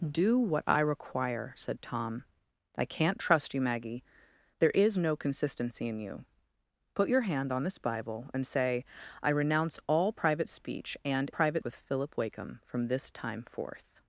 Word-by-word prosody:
"Do 175 +10 +4
what 175 -12 +2
I - - +5
require," 130 -6 -1
said - - -6
Tom. 115 +1 -5 0.5
"I - - +1
can't 165 +5 +1
trust 165 -5 +4
you, 135 - 0
Maggie. 120 -1 -2 0.6
There 160 - +7
is 205 0 +5
no 160 -4 +3
consistency 135 -5 -2
in 110 -1 -4
you. 105 -2 -9 0.7
Put 200 - +3
your 260 +1 +5
hand 140 - -1
on 130 +1 0
this 190 - -3
Bible, 115 +2 -4
and 130 0 -1
say, 125 -2 +1 0.4
'I - - +3
renounce 155 +2 +2
all 165 +7 +4
private 165 -5 +1
speech - - -6
and 135 0 +1
private 155 -1 +1
with 120 - -5
Philip 135 +2 -4
Wakem 110 - -4
from 120 -1 -3
this 130 +2 -1
time 115 -1 -6
forth. 120 - -10
140 Hz, 165 wpm, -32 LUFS, 120-160 Hz, 0.7 s, There